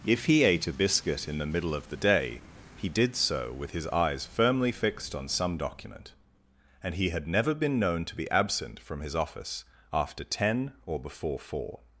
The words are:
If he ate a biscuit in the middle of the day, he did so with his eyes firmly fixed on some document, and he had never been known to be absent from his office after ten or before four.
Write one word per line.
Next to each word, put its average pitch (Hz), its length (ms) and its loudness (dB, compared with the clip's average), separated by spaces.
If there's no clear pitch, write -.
If 117 200 4
he 156 180 8
ate 90 220 6
a 76 80 -2
biscuit 85 540 0
in 76 100 -4
the 76 80 -2
middle 80 300 0
of 71 140 -8
the - 60 -6
day, 80 460 2
he 98 140 -6
did 120 260 2
so 62 400 -2
with 69 140 -6
his 80 180 -4
eyes 78 380 0
firmly 123 460 2
fixed - 420 -2
on 69 140 -6
some 90 300 0
document, - 560 -8
and 87 120 -4
he 92 140 2
had 82 180 -2
never 113 260 2
been 147 240 0
known 85 280 2
to - 100 -12
be - 160 -4
absent 95 480 0
from 73 220 -10
his 76 140 -6
office - 480 -4
after 73 300 -2
ten 120 480 0
or 78 120 -2
before 71 380 -4
four. - 440 -8